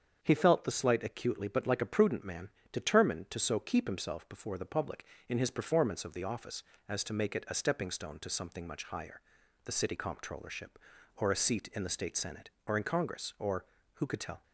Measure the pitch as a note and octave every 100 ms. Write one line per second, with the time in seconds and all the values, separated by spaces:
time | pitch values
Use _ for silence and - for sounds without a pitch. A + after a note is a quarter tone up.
0 | _ _ - D#3 F3+ E3+ - - B2 A#2
1 | A2 - A#2+ - G2+ C3 - B2+ A2 -
2 | G#3+ B2+ G2 E2+ F#2 _ _ A#2+ - G#3+
3 | F#3 E2 F#2 A2 - G#2+ - A#3+ A#3+ F#2+
4 | - E2 - - A2+ F#2 F#2 D#3 C#3+ -
5 | - - - A#2+ B2 - - D#3+ B2+ E2+
6 | E2+ E2+ F#2+ A#2 - - _ - - G#2
7 | - G#2+ G#2 - - - - C#3 F#2 -
8 | E2 D2+ F2+ - F2+ F2+ E2+ D2 - F2+
9 | D#2 - _ _ _ _ - - - -
10 | F#2+ D#2+ - - D#2+ - - - - -
11 | - - G#2 G2 - A2+ - A2 F2+ -
12 | F2 - - D2 - _ - G#2+ G2+ E3+
13 | E3 - - - G2+ F#2 - _ _ -
14 | C#3 - - - _